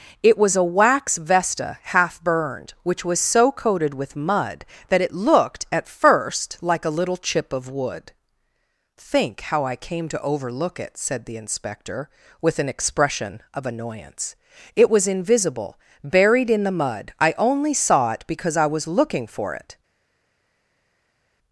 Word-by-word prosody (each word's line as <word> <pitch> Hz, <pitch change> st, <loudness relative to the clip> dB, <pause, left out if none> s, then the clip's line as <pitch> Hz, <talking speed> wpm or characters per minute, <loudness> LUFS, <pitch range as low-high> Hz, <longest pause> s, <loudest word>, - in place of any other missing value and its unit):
It 450 Hz, +1 st, +7 dB
was 200 Hz, -2 st, +4 dB
a 185 Hz, -, +4 dB
wax 215 Hz, +11 st, +4 dB
vesta 180 Hz, +3 st, 0 dB
half 180 Hz, -2 st, +2 dB
burned, 165 Hz, -4 st, -2 dB
which 180 Hz, +1 st, -3 dB
was 175 Hz, 0 st, 0 dB
so 235 Hz, +8 st, +5 dB
coated 185 Hz, -, -1 dB
with 140 Hz, +1 st, -9 dB
mud 180 Hz, +7 st, -2 dB, 0.2 s
that 185 Hz, -1 st, +4 dB
it 180 Hz, -, -2 dB
looked 240 Hz, -, +2 dB
at -, -, -2 dB
first -, -, +3 dB
like 170 Hz, -1 st, -1 dB
a 160 Hz, -, 0 dB
little 180 Hz, +3 st, -2 dB
chip 165 Hz, -5 st, -3 dB
of 130 Hz, -1 st, -6 dB
wood. 135 Hz, -1 st, -8 dB, 0.9 s
"think 280 Hz, -4 st, -2 dB
how 150 Hz, -4 st, -2 dB
I 125 Hz, -1 st, -5 dB
came 170 Hz, +2 st, -7 dB
to -, -, -6 dB
overlook 140 Hz, +4 st, -5 dB
it," -, -, -10 dB
said 120 Hz, -2 st, -5 dB
the 115 Hz, -1 st, -10 dB
Inspector, 110 Hz, +5 st, -8 dB, 0.3 s
with 165 Hz, -1 st, 0 dB
an 145 Hz, -3 st, -1 dB
expression 120 Hz, -5 st, -1 dB
of 140 Hz, -2 st, -8 dB
annoyance. 115 Hz, -, -8 dB, 0.4 s
"It 470 Hz, +1 st, +7 dB
was 205 Hz, -2 st, +4 dB
invisible, 190 Hz, -, 0 dB, 0.2 s
buried 210 Hz, -, +5 dB
in 215 Hz, -3 st, +2 dB
the 195 Hz, -, 0 dB
mud. 135 Hz, -, -4 dB
I 160 Hz, +1 st, +4 dB
only 280 Hz, +6 st, +1 dB
saw 115 Hz, -, +4 dB
it -, -, -11 dB
because 165 Hz, 0 st, -4 dB
I 155 Hz, -, +4 dB
was 155 Hz, +1 st, -2 dB
looking 290 Hz, -, 0 dB
for -, -, -7 dB
it." -, -, -14 dB
170 Hz, 155 wpm, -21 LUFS, 140-195 Hz, 0.9 s, It